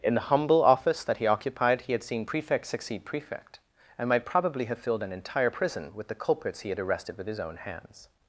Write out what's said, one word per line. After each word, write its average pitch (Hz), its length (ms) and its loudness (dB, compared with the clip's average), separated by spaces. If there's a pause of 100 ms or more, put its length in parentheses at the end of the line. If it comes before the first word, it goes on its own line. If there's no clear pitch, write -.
In 117 120 2
the 110 140 -2
humble 151 340 4
office 131 400 4
that - 140 -2
he 113 100 -2
occupied 123 560 2
he - 100 -4
had 117 100 0
seen 113 220 -4
prefect 151 460 -2
succeed - 360 -6
prefect, - 540 -10 (400)
and 120 100 -2
might 123 160 4
probably 156 420 0
have 110 120 -4
filled 113 240 -2
an 98 80 -6
entire 113 400 0
prison 104 480 -2
with 107 140 -10
the 110 60 -4
culprits - 440 -2
he 104 100 -8
had 95 100 -2
arrested 92 380 -4
with 95 100 -8
his 107 120 -6
own 82 160 -6
hands. - 540 -14 (200)